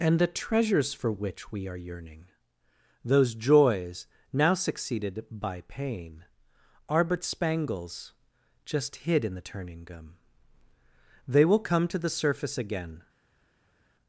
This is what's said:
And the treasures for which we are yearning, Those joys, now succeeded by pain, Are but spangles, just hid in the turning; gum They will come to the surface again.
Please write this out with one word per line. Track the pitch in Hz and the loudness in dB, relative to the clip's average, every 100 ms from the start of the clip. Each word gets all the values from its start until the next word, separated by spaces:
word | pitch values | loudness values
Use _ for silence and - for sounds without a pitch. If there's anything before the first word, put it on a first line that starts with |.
And | 165 160 | 4 4
the | |
treasures | 175 - - 220 220 180 127 | 2 0 0 2 4 2 2
for | - 113 | -2 -2
which | 101 101 - - | -2 -4 -6 -8
we | 104 95 | -6 -6
are | 90 | -8
yearning, | 87 87 80 80 87 _ _ _ _ _ _ _ | -8 -10 -12 -16 -20 _ _ _ _ _ _ _
Those | 117 139 127 | 2 4 4
joys, | 113 117 147 139 101 87 90 - _ _ | 0 6 8 8 2 -4 -12 -18 _ _
now | 135 156 | 2 2
succeeded | 185 - - - 110 101 95 - | 2 -2 -6 -6 -4 -4 -6 -10
by | 107 101 90 - | -6 -6 -6 -10
pain, | - 139 101 82 80 - _ _ _ _ _ - | -8 -6 -6 -10 -16 -20 _ _ _ _ _ 0
Are | 156 | 0
but | 170 175 | 2 -2
spangles, | - - 165 160 143 95 87 - - _ _ _ _ _ | -4 -4 -2 0 -2 -4 -6 -12 -18 _ _ _ _ _
just | - 147 131 | -4 -4 -4
hid | - 165 160 | -8 0 0
in | 110 | 0
the | 92 | -6
turning; | - 101 90 85 | -8 -10 -10 -12
gum | 85 85 78 85 _ _ _ _ _ _ _ _ _ _ - | -14 -16 -16 -20 _ _ _ _ _ _ _ _ _ _ 2
They | 139 | 6
will | 160 214 | 6 6
come | 214 170 170 | 4 0 2
to | 185 | -2
the | 160 | -4
surface | - 151 139 139 - | -2 -2 0 -4 -6
again. | 104 98 85 85 _ _ _ _ _ _ _ _ _ _ | -6 -6 -8 -14 _ _ _ _ _ _ _ _ _ _